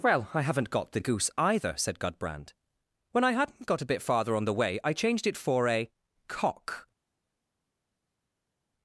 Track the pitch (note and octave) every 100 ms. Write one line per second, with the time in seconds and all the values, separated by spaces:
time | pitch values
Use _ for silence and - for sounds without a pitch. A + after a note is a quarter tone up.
0 | B3 D#3 G#2 D#3+ C#3 C#3+ A#2+ A#2 - A2
1 | G2 A2 - - E3+ A3 F2 D#2 - F2
2 | F#2 - E2+ D2+ C#2+ _ _ _ _ _
3 | _ A#3+ B3+ A#3+ D4 - - E3+ B2+ C3+
4 | - A#2+ A2 A2 G#2+ G#2 G#2+ F#2+ D3 D#3
5 | A3+ A#3 - - - B2+ A#2+ A2+ A#2 _
6 | _ _ - - F3+ - - - - _
7 | _ _ _ _ _ _ _ _ _ _
8 | _ _ _ _ _ _ _ _